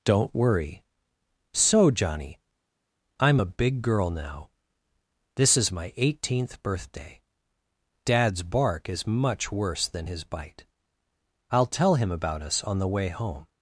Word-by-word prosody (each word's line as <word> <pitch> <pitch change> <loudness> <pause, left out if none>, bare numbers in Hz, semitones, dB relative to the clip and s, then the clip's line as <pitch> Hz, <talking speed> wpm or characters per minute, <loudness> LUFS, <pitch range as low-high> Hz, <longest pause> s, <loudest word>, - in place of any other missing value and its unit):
"Don't 105 0 +2
worry 110 -11 0 0.7
so, 210 -8 +7
Johnny! 75 - -4 0.8
I'm 135 0 +5
a 115 - +2
big 120 +7 -2
girl 110 -6 0
now. 75 -3 -10 0.8
This 135 0 +7
is 110 -7 +3
my 90 -1 -9
eighteenth 125 -2 -2
birthday. 95 -3 -8 0.9
Dad's 120 -7 +2
bark 90 - -1
is 90 -1 -5
much 115 0 -1
worse 100 -6 -2
than 85 -2 -9
his 85 -3 -9
bite. - - -13 0.8
I'll 125 +1 +4
tell 175 +9 +2
him 115 -9 -1
about 80 -2 -5
us 75 - 0
on 100 -2 -4
the 95 0 -1
way 95 -1 -2
home." 85 -5 -8
100 Hz, 135 wpm, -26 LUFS, 85-125 Hz, 0.9 s, so